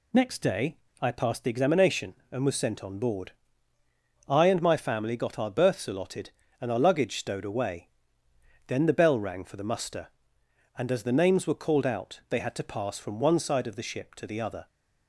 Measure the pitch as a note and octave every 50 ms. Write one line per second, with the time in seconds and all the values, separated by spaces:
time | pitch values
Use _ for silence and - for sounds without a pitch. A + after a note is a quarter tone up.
0 | _ _ - A#3+ B3+ B3 - - - C3 F#2+ G2 B2 D#3+ D3 _ _ _ _ _
1 | - B2 - - C3+ A#2 A#2+ - - C3 A2 B2 C3 C3+ D#3+ F#3 F#3+ E3 - -
2 | G#2+ F#2+ - _ _ _ - B2+ C3+ C#3 C3 - - A#2 G#2 - - F#2+ F#2+ G2
3 | A#2+ A#2+ G#2 F#2+ F#2 - _ _ _ _ _ _ _ _ _ _ _ _ _ _
4 | _ _ _ _ _ - C#3 D3 E3 F#3 G3 F3 D#3+ E3+ D#3+ C#3 - C#3+ A#2 A2
5 | G#2+ A2+ A#2+ A#2 C3+ A2+ - - A2 G#2 G2 - F3 G3 - - - - G2+ F#2+
6 | F#2 - - A2+ F#2 - _ _ _ _ _ _ B2+ A#2+ A#2 A#2 C#3 F#3 F#3 D#3
7 | B2 - - - - - G2+ G2 F#2+ G2+ G2+ B2 B2 G2+ F2 E2+ - _ _ _
8 | _ _ _ _ _ _ _ _ _ _ _ _ _ - B2 C3 D#3+ D#3+ C#3+ -
9 | E3+ D#3+ C#3+ A2+ G2+ F#2+ F2+ F#2 F#2 - - G2 G2 G#2+ A#2 - - - - G2
10 | E2 - _ _ _ _ _ _ _ _ _ _ _ _ _ - B2 A#2+ B2+ A#2+
11 | - B2 B2 D3 E3+ F#3 F#3+ F#3 - E3 D3 _ - - D#3 C#3+ B2+ C3+ A2+ F#2+
12 | - _ - - _ _ C3+ A#2 - A#2+ - - - - - A2+ G2+ G2+ - -
13 | - A#2 G#2 A2 C3 D#3 E3+ D#3+ - - D3 C3 A#2 A#2+ G2+ A#2 A2+ - - G#2+
14 | - _ - - - - G#2+ A2 A2+ G2+ F#2+ E2+ - _ _ _ _ _ _ _
15 | _